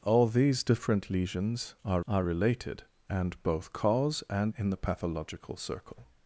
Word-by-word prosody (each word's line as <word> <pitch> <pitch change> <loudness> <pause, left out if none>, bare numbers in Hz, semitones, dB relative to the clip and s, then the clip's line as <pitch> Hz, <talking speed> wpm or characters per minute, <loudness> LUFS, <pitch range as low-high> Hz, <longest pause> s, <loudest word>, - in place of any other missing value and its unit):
All 115 +4 +7
these 125 +3 +4
different 110 -5 +2
lesions 95 +5 -2
are 90 -4 +1
are 95 -2 +2
related, 90 +7 0 0.3
and 90 -2 -3
both 80 -1 -2
cause 135 +8 +2
and 100 +2 0
in 100 -3 0
the 95 - -1
pathological 85 -4 -5
circle. - - -9
100 Hz, 145 wpm, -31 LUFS, 90-115 Hz, 0.3 s, All